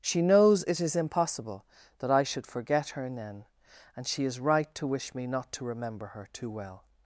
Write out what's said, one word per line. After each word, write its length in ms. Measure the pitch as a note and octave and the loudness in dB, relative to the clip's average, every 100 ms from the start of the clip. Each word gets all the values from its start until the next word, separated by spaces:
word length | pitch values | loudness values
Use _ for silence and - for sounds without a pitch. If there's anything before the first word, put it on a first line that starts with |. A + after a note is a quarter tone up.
She 200 | - F3 | -2 0
knows 420 | F3 G3+ G#3+ G3+ | 6 8 8 6
it 180 | - E3+ | 2 0
is 140 | E3+ | 0
impossible 680 | E3+ D#3+ - E3+ - A2 G2 _ _ - _ | 0 0 0 0 -2 -8 -12 _ _ -20 _
that 100 | B2+ | 2
I 120 | C3+ | 4
should 240 | C#3 C3+ - | 4 -4 -6
forget 420 | B2 A#2 D3 D3 | -8 0 0 0
her; 200 | - C3 | -8 -8
then 360 | B2 G#2+ G2+ - _ _ - - | -8 -10 -12 -18 _ _ -20 -18
and 120 | - B2+ | -10 -6
she 180 | - | -2
is 140 | C3+ B2 | -2 -2
right 340 | C3+ D#3 D3+ | 2 2 2
to 120 | - C#3 | -6 -4
wish 260 | C3+ - | -4 -4
me 140 | B2+ B2 | -8 -4
not 240 | C3 - | -4 -6
to 120 | - | -8
remember 420 | B2 A#2 A#2 G#2+ G2+ | -8 -6 -8 -8 -12
her 200 | A2 G2 | -12 -14
too 160 | - A#2+ | -10 -8
well. 340 | G#2+ G2 F#2+ _ _ | -8 -10 -14 _ _